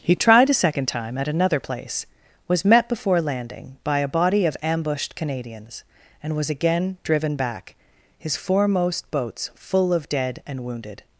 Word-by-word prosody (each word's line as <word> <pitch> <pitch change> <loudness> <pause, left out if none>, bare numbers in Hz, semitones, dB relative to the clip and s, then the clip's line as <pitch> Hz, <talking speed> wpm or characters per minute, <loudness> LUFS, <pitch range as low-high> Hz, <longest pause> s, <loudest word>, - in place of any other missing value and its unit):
He 175 - +4
tried 235 +7 +7
a 285 - +5
second 150 - +1
time 120 0 -3
at 135 +1 -3
another 165 0 +1
place, - - -6 0.4
was 180 0 +1
met 235 +3 +7
before 205 -7 +1
landing 130 -3 -6
by 145 -1 0
a 140 0 0
body 180 +6 +2
of 155 - 0
ambushed 155 -2 -2
Canadians, 120 -7 -8 0.4
and 155 +1 -4
was 150 0 -2
again 170 +5 0
driven 155 -1 0
back, 120 -7 -5 0.4
his 155 -2 -3
foremost 185 -2 0
boats 125 -7 -4
full 185 -1 0
of 165 -4 -1
dead 130 -3 -3
and 130 -4 -8
wounded. 115 -4 -9
155 Hz, 165 wpm, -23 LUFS, 135-180 Hz, 0.4 s, tried